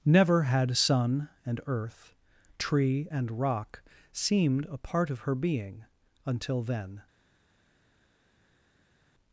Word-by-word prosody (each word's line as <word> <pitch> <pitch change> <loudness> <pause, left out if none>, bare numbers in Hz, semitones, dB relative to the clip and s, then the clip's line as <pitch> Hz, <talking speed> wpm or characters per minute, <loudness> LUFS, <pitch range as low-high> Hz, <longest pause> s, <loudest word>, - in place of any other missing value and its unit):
Never 170 +1 +7
had 130 -2 +1
sun 135 +2 +3 0.2
and 120 -2 -4
earth, 115 -5 -6 0.4
tree 140 0 +1
and 125 -6 -3
rock, 120 -3 -3 0.3
seemed 150 -9 +2
a 135 - -10
part 170 +4 -2
of 125 -4 -6
her 135 +1 -2
being 115 - -4 0.4
until 125 0 -2
then. 105 -5 -6
130 Hz, 105 wpm, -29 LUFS, 120-145 Hz, 0.4 s, Never